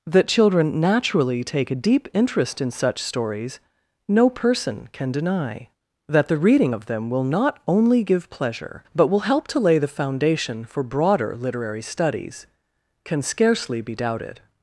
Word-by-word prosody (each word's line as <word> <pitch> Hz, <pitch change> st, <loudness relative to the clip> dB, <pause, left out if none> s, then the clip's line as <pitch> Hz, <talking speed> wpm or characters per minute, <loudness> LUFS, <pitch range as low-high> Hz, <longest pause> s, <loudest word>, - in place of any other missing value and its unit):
That 185 Hz, +3 st, +4 dB
children 170 Hz, -, +4 dB
naturally 150 Hz, -, +2 dB
take 135 Hz, -1 st, -3 dB
a 135 Hz, -, -2 dB
deep 230 Hz, -, +1 dB
interest 210 Hz, -, 0 dB
in 130 Hz, -3 st, -3 dB
such 125 Hz, +1 st, -2 dB
stories, 115 Hz, +1 st, -5 dB, 0.5 s
no 225 Hz, +5 st, +5 dB
person 245 Hz, 0 st, -2 dB
can 135 Hz, -2 st, -6 dB
deny; 145 Hz, -, -4 dB, 0.4 s
that 150 Hz, 0 st, +3 dB
the 165 Hz, -, +1 dB
reading 200 Hz, -, +4 dB
of 110 Hz, -2 st, -6 dB
them 115 Hz, 0 st, -5 dB
will 130 Hz, +1 st, -1 dB
not 240 Hz, -, 0 dB
only 230 Hz, +7 st, +4 dB
give 185 Hz, -3 st, -1 dB
pleasure, 120 Hz, -4 st, -7 dB
but 170 Hz, -, +5 dB
will 205 Hz, +1 st, +2 dB
help 275 Hz, +8 st, 0 dB
to 300 Hz, -, -1 dB
lay 170 Hz, -, +5 dB
the 145 Hz, -1 st, +1 dB
foundation 140 Hz, -4 st, -2 dB
for 140 Hz, +4 st, -5 dB
broader 155 Hz, -, 0 dB
literary 120 Hz, -3 st, -6 dB
studies, -, -, -4 dB, 0.6 s
can 155 Hz, -3 st, -3 dB
scarcely 225 Hz, -, +1 dB
be 115 Hz, +1 st, -9 dB
doubted. 115 Hz, -1 st, -6 dB
145 Hz, 160 wpm, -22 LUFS, 125-205 Hz, 0.6 s, no